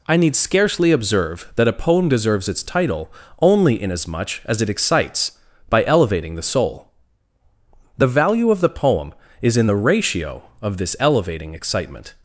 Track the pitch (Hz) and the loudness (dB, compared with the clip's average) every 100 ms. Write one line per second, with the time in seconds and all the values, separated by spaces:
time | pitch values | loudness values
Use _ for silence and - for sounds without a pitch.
0 | - 170 165 139 - 185 202 - 170 151 | 2 2 2 0 0 2 0 2 2 2
1 | 104 101 80 87 - - 117 - 160 175 | 2 0 0 -6 -8 0 0 0 2 2
2 | 175 123 110 104 92 87 - 180 170 78 | 2 2 2 0 -2 -6 -4 -2 -2 -4
3 | 78 - - - 170 208 175 113 98 87 | -8 -16 -20 2 4 6 4 2 -2 -4
4 | - 80 101 - - 110 107 101 - 160 | -6 -8 -8 -8 -6 -2 -2 -2 0 0
5 | 78 - - _ _ _ - 113 107 160 | 0 -6 -8 _ _ _ 0 0 4 4
6 | 127 90 80 82 - 135 101 69 - _ | 4 0 -4 -10 -4 -2 -2 -4 -20 _
7 | _ _ _ _ _ _ _ - _ - | _ _ _ _ _ _ _ -20 _ -2
8 | 131 131 165 233 233 196 170 - 139 92 | 0 2 2 2 2 2 0 0 0 0
9 | 73 - _ - 120 117 110 101 113 214 | -4 -16 _ -2 0 2 2 2 2 0
10 | - 87 76 60 - - 107 95 90 - | 0 -4 -8 -12 -18 -8 -8 -4 -6 0
11 | 139 135 90 80 78 80 - 101 71 64 | 0 2 -2 -8 -10 -12 -6 -6 -6 -14
12 | - - | -18 -20